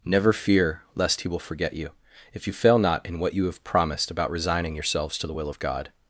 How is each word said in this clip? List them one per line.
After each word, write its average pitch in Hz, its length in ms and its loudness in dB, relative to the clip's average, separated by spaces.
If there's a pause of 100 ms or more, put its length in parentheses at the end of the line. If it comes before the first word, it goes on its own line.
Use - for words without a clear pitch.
Never 104 300 4
fear, 92 480 2 (140)
lest - 260 0
He - 60 -8
will 87 120 -4
forget 82 340 -6
you, 76 180 -8 (420)
if - 140 -8
you 95 60 -4
fail 117 260 6
not 87 260 2
in 85 140 -8
what 87 140 0
you 95 120 0
have 87 180 -6
promised 82 460 0
about 80 220 -2
resigning 85 420 -2
yourselves 78 460 -4
to - 80 -4
the 80 80 -8
will 76 180 -4
of 71 100 -8
God. 67 320 -4 (200)